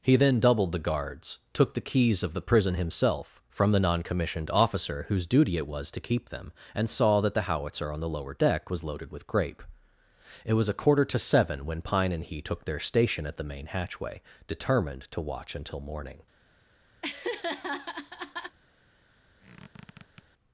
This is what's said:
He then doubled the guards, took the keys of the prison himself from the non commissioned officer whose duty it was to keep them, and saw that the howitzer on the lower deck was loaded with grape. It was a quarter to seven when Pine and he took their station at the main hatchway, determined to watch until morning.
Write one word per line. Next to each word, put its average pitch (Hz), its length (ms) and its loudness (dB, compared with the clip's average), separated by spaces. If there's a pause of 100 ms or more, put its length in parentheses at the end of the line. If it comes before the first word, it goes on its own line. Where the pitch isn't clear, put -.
He 131 120 8
then 127 240 4
doubled 110 320 4
the 85 80 -2
guards, 76 580 -4 (160)
took - 220 2
the 117 60 -2
keys 120 420 2
of 82 100 -4
the 92 80 -4
prison 95 320 4
himself 82 760 -2
from - 240 2
the 101 80 6
non 85 220 4
commissioned 82 480 -2
officer 95 600 2
whose 90 180 0
duty 123 300 4
it 73 100 -2
was 73 240 -6
to - 80 -6
keep - 300 -4
them, - 240 -12 (200)
and 110 160 -2
saw 107 320 4
that 101 140 0
the 104 80 2
howitzer 76 480 -2
on 76 80 -6
the 82 100 -2
lower 73 240 -6
deck 113 380 0
was 85 140 -4
loaded 78 280 -8
with 78 160 -12
grape. 90 340 -2 (840)
It 110 80 2
was 110 160 4
a 101 40 0
quarter 143 300 4
to 131 160 0
seven 80 460 2
when 80 160 -4
Pine 92 320 0
and 82 100 -4
he 78 180 -8
took - 220 -6
their 73 160 -4
station 117 480 0
at 73 80 -8
the - 80 -8
main 73 240 -10
hatchway, - 540 -6 (260)
determined 78 640 -2
to - 80 -6
watch 71 340 -8
until 73 280 -8
morning. 71 400 -10 (4000)